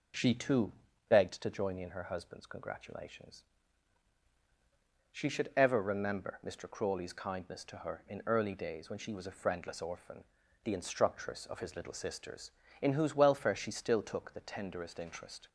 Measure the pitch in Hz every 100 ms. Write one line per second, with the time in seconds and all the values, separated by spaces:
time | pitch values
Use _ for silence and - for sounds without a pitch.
0 | _ - 127 117 - 135 101 - _ _
1 | _ 110 90 - 107 - 98 92 87 92
2 | 87 87 - - - 92 - - - -
3 | - - - - _ _ _ _ _ _
4 | _ _ _ _ _ _ _ _ _ _
5 | _ - 147 139 - - 131 123 98 101
6 | 101 101 92 - 92 - 90 - 104 95
7 | 87 - 101 92 87 90 - 85 85 82
8 | - 101 104 113 104 92 85 80 82 104
9 | - 101 95 - 104 87 - - 85 87
10 | - - - _ _ _ - 95 - -
11 | 107 - - - - - 82 85 - -
12 | 82 - - - - _ - - 139 139
13 | 151 139 143 135 110 98 - - - 113
14 | - 92 - - - - 98 87 85 -
15 | 85 - - - -